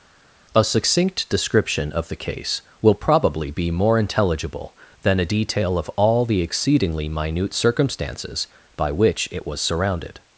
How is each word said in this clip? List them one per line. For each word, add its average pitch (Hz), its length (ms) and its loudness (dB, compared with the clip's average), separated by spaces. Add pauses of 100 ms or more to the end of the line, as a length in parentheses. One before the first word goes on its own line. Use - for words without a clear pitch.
(540)
A 113 100 6
succinct - 640 0
description 92 640 0
of 80 160 -4
the - 80 -6
case - 460 -8 (180)
will 107 140 6
probably 80 560 0
be 85 200 -2
more 104 280 2
intelligible 92 760 -2 (280)
than 95 180 4
a 90 60 0
detail 104 520 0
of 82 120 -4
all 113 340 2
the 110 160 2
exceedingly 85 680 0
minute 78 440 -2
circumstances - 960 -2 (300)
by 76 140 0
which 87 400 2
it - 160 -8
was 73 140 -8
surrounded. 87 600 -2 (160)